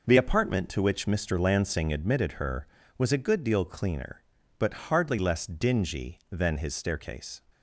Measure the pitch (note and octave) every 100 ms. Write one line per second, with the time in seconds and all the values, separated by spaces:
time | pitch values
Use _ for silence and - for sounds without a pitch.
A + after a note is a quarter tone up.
0 | - B2+ B2+ G#3 A3 G2+ E2+ - G2 F#2+
1 | - G#2 - F2+ F#2 G2 G2 - D#2+ D2
2 | F2 C3+ E2+ - C#2+ B1+ - _ _ -
3 | B2+ C#3+ B2+ G#3+ A#2 G#2+ F2 - G2 D2+
4 | - - _ _ _ _ G#2+ - - D#3+
5 | D#3+ A#2+ F#2 E2+ - E2 A#2+ B2 E2+ D2
6 | B1 - _ E2 E2+ D2+ D2 - F2 D#2
7 | - A#1 - - _ _